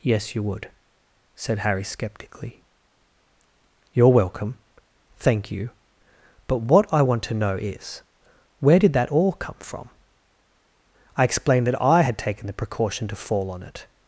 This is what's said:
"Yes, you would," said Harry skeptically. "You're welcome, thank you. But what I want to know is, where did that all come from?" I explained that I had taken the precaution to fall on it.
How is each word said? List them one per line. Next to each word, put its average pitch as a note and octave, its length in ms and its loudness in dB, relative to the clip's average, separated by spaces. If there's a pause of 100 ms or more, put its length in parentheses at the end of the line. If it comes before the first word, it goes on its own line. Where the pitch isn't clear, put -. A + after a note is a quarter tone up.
"Yes, A2 320 -2
you A2+ 80 -4
would," G#2 300 -6 (640)
said G#2+ 240 -4
Harry G2 240 -2
skeptically. - 800 -12 (1300)
"You're B2 160 6
welcome, A#2 480 2 (640)
thank A2 320 0
you. G2+ 180 -8 (760)
But A#2+ 160 -2
what D#3+ 280 4
I D3+ 120 4
want B2 220 2
to A#2 100 -6
know G2+ 240 -2
is, - 440 -10 (580)
where D3+ 200 6
did F#3 140 4
that B2+ 180 0
all F3 220 2
come - 260 -12
from?" - 300 -14 (1300)
I C3 80 4
explained B2 420 2
that B2 140 -2
I D#3 220 6
had B2 140 0
taken G#2+ 300 -6
the G2 60 -8
precaution G#2+ 560 -4
to G2+ 80 -8
fall G2 340 -4
on F2+ 140 -12
it. - 240 -18 (180)